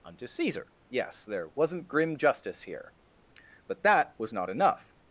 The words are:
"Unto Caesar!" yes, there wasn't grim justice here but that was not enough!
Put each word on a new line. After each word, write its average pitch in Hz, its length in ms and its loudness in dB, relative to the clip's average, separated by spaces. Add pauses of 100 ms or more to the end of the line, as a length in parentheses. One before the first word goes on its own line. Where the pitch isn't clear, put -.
"Unto 87 240 -14
Caesar!" - 440 -4 (160)
yes, - 380 -4
there 90 300 -6
wasn't 165 320 0
grim 156 280 2
justice 131 460 0
here - 320 -12 (760)
but - 140 -6
that 196 340 4
was 113 160 -4
not 92 160 -2
enough! 131 500 0 (140)